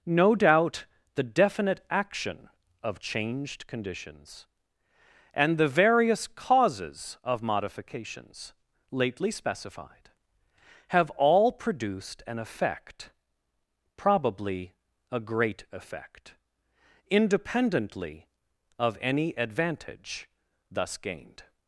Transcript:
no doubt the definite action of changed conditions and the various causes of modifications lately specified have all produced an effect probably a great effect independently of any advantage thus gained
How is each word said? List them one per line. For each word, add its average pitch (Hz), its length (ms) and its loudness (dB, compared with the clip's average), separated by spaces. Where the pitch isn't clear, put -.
no 175 280 6
doubt 165 540 4
the 139 100 -2
definite 190 680 2
action - 580 -6
of 107 220 -6
changed 120 680 -6
conditions 87 800 -12
and 156 220 2
the 156 100 4
various 220 640 4
causes 110 960 0
of 120 180 -2
modifications - 1080 -6
lately 131 400 0
specified - 760 -10
have 175 220 2
all 180 400 4
produced 110 800 -6
an 113 100 -8
effect - 720 -8
probably 101 760 0
a 127 80 -4
great 113 540 -2
effect - 640 -16
independently 180 1160 0
of 117 220 0
any 147 360 -2
advantage - 920 -6
thus 95 260 -2
gained - 460 -12